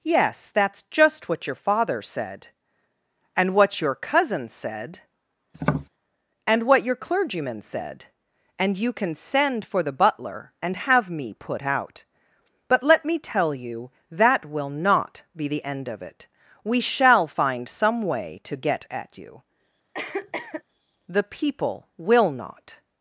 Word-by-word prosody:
"Yes, 325 0 +1
that's 200 -1 0
just 310 -4 +3
what 165 -1 -3
your - - -4
father 215 +3 0
said! - - -7 0.9
And 185 0 +2
what 200 -1 +5
your 150 -4 +1
cousin 330 - 0
said! - - -9 1.4
And 225 +1 +3
what 270 +1 +6
your 250 0 -1
clergyman 175 - -3
said! - - -9 0.5
And 190 +1 +1
you 235 +5 -1
can 195 -9 -5
send 270 - +1
for 185 -3 -1
the 145 -3 -5
butler 130 - 0
and 175 +3 -4
have 250 -3 +4
me 140 - -7
put 140 - -8
out 140 0 -3 0.6
but 255 0 +5
let 320 +3 +6
me 330 +1 -1
tell 185 - 0
you 125 -1 -10 0.2
that 225 +5 +4
will 150 -1 -6
not 170 +8 +1
be 150 -3 -5
the 150 -1 -4
end 135 -2 -6
of 105 - -9
it. - - -16 0.3
We 235 +4 +1
shall 240 - +6
find 130 -4 -1
some 220 - +1
way - - -4
to - - -5
get - - -3
at - - -10
you! - - -19 1.6
The 205 +3 +1
people 280 +5 -5
will 220 +2 +5
not 125 -5 -13
200 Hz, 145 wpm, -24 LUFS, 150-250 Hz, 1.6 s, what